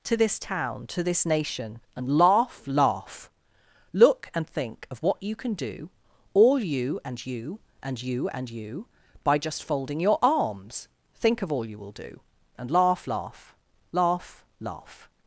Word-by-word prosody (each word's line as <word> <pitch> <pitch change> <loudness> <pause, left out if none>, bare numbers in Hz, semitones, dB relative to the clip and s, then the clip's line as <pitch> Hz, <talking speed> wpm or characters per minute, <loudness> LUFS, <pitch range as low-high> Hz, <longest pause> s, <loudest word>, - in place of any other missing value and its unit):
To 230 - +1
this 225 -2 +2
town, 175 - -5
to 175 - -3
this 175 0 +1
nation 150 -8 -2 0.2
and 125 +3 -1
laugh, 200 +9 +5
laugh! 140 0 0 0.6
Look - - +6
and 165 -2 -2
think 115 -4 -7
of 130 0 -12
what 195 +4 +1
you 210 +3 -4
can 235 0 -4
do 170 -4 -7 0.4
all 245 +7 +8
you 145 - -2
and 125 -3 -8
you 130 - -7 0.2
and 130 -3 -5
you 125 0 -3
and 130 -1 -7
you 115 - -9 0.4
by 145 0 +4
just 155 +1 -5
folding 145 0 -3
your 205 +5 +3
arms! 120 - +1 0.3
Think 230 0 +2
of 190 -5 -4
all 130 -6 -1
you 110 -2 -11
will 100 -1 -13
do! - - -14 0.4
And 125 +1 -9
laugh 180 +1 +3
laugh! - - -7 0.4
Laugh! 175 0 0 0.2
Laugh!" - - -12
155 Hz, 160 wpm, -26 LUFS, 125-195 Hz, 0.6 s, all